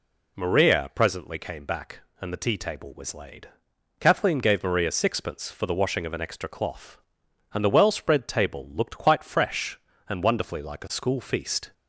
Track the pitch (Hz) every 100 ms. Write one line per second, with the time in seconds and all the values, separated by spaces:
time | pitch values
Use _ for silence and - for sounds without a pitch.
0 | _ _ _ - 90 113 165 80 67 -
1 | 110 90 80 82 - 80 73 82 73 -
2 | _ _ 90 87 123 104 - 76 69 -
3 | 69 76 71 - - _ _ _ _ _
4 | 156 180 196 147 113 101 95 87 85 -
5 | - - - 71 - - 92 87 95 -
6 | 82 80 80 - - - 98 - - -
7 | _ _ _ _ _ 107 104 123 208 -
8 | - 147 - - 95 69 67 76 117 -
9 | - 156 - - - - - - _ _
10 | - 98 95 117 90 80 73 73 - -
11 | 123 131 - 98 - - - _